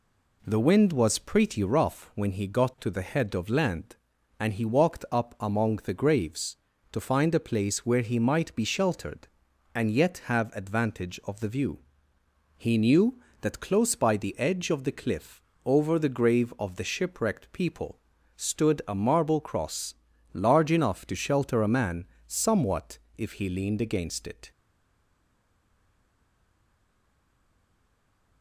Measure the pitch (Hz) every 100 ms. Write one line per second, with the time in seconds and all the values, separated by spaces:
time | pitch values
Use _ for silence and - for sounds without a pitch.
0 | _ _ _ _ - 110 127 202 208 139
1 | 110 - - 208 214 - 98 143 101 -
2 | - - 101 92 98 113 127 - 110 92
3 | 92 147 110 95 90 131 139 85 - -
4 | _ _ _ _ 110 101 110 127 160 -
5 | - 120 - - 107 104 110 107 - 92
6 | 139 147 80 - - - _ _ _ 110
7 | - 131 160 160 - 110 101 - 120 123
8 | 110 120 117 156 160 - 110 - 190 -
9 | - - - _ _ _ _ 117 110 113
10 | 180 - - 117 113 104 98 110 117 -
11 | 90 - - 101 110 127 123 - _ _
12 | _ _ _ _ _ _ 117 113 110 156
13 | 226 - _ _ 104 - - 196 233 -
14 | 117 107 98 - 131 185 - 151 131 -
15 | 127 85 - - _ _ - 143 151 165
16 | 151 120 117 120 120 - 104 90 92 -
17 | 180 - 110 - - - 170 - - -
18 | _ _ _ _ - - 156 151 - 98
19 | 110 160 151 156 - 104 78 - - -
20 | _ _ _ - 107 151 156 165 127 92
21 | - 95 - 139 - 117 107 127 104 87
22 | - _ - - - 214 110 82 - -
23 | _ - 107 - 98 90 98 107 113 98
24 | 82 - - - - _ _ _ _ _
25 | _ _ _ _ _ _ _ _ _ _
26 | _ _ _ _ _ _ _ _ _ _
27 | _ _ _ _ _ _ _ _ _ _
28 | _ _ _ _